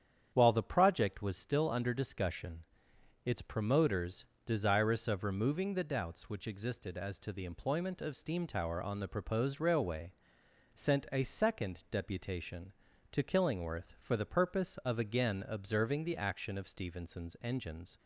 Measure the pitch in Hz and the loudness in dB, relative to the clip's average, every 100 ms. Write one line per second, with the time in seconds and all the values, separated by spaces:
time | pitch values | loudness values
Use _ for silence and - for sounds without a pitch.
0 | _ _ _ - 120 113 - - 190 175 | _ _ _ 8 8 8 2 6 6 6
1 | 101 - 101 90 - 143 156 123 120 120 | 0 2 -4 -2 0 0 2 2 0 0
2 | 127 - 92 - 87 82 - _ _ - | -4 0 -2 -2 -8 -10 -14 _ _ -20
3 | - _ - 120 - 113 107 143 160 95 | -20 _ -4 -4 -2 -2 4 4 4 2
4 | 87 - - _ - 113 104 101 107 113 | -2 -6 -14 _ -2 2 4 4 4 2
5 | - 98 104 95 117 151 196 185 151 131 | 0 0 0 0 0 0 -2 -2 -2 -2
6 | 95 - - 101 - 101 113 123 98 90 | -4 -8 -8 -6 -6 -4 -4 -4 -6 -6
7 | 98 95 - 95 90 87 131 156 185 185 | -6 -6 -8 -6 -6 -4 -2 -2 -2 -4
8 | 147 131 - 170 170 101 82 85 98 101 | -6 -6 -4 -4 -2 -2 0 -2 -2 -4
9 | 98 107 - 113 135 143 165 165 92 78 | -4 -4 -2 0 0 0 2 2 2 -4
10 | 85 _ _ _ _ _ _ - - 139 | -8 _ _ _ _ _ _ -2 2 2
11 | - 135 131 - 220 - 98 87 - 104 | 2 -2 -2 2 0 2 -4 -4 -4 -4
12 | - 95 - 90 - 90 90 - _ _ | -2 -6 -2 -4 -4 -10 -12 -18 _ _
13 | _ - 143 185 180 95 85 82 - - | _ -4 2 2 2 0 -2 -4 -6 -20
14 | - 110 104 - 180 196 185 - 127 113 | -2 0 2 2 2 0 -2 -4 -2 -2
15 | 107 120 123 98 98 107 98 107 113 143 | 0 2 2 0 -4 -6 0 2 2 0
16 | 160 165 101 - - 98 92 - 90 87 | -2 -2 -2 -4 -6 -6 -6 -6 -6 -4
17 | 85 92 85 - 117 127 85 80 87 - | -8 -6 -8 -6 -4 -4 -4 -8 -12 -16